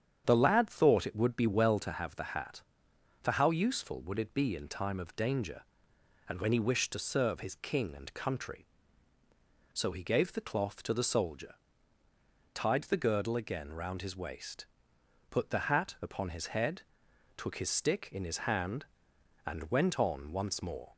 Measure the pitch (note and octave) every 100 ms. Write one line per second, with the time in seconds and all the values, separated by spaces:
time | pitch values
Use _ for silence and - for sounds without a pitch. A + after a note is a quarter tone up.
0 | _ _ - A#2+ C#3+ G#3+ A3+ - D#3 G#2+
1 | - G#2+ A#2+ A#2+ A#2 G2 A2+ G#2 - F2
2 | E2 - - D2+ - - _ _ _ _
3 | _ _ - A#2+ D3 E3 A3+ A#3+ - C2
4 | E2 G#2 G#2+ - C#3+ D#2+ D2+ - G2 F#2+
5 | E2+ - A2+ C3+ F#2 B1+ - _ _ _
6 | _ _ - F2+ G#2 A#2+ G#2+ B2+ - G2+
7 | - C#3 A#2+ F2 F#2+ - - C#3+ G2 C#2
8 | C#2 - - C3 - - - _ _ _
9 | _ _ _ _ _ _ _ - G2 F2
10 | F2+ A#2 F3+ - - G#2+ G2+ - - A2+
11 | B2 A#2 F2 C#2+ - - _ _ _ _
12 | _ _ _ _ _ - A2 C3 - F#3+
13 | A#2 G#2 G2+ A#2+ A2 F2 D2 D#2+ F2+ F#2
14 | F#2+ F#2 E2 C2 - - - _ _ _
15 | _ _ _ B2+ - A2 - D3 - -
16 | - - F#2 E2+ - A2 A#2+ F#3 - _
17 | _ _ _ - F#2+ - F#2 - G#2+ G2+
18 | - G2+ F2+ - - G#2 F2+ B2 - _
19 | _ _ _ _ - E2 D#2 B2 F3+ -
20 | G2+ C#2 C#2+ F2+ G2+ - F2 C#2+ B1+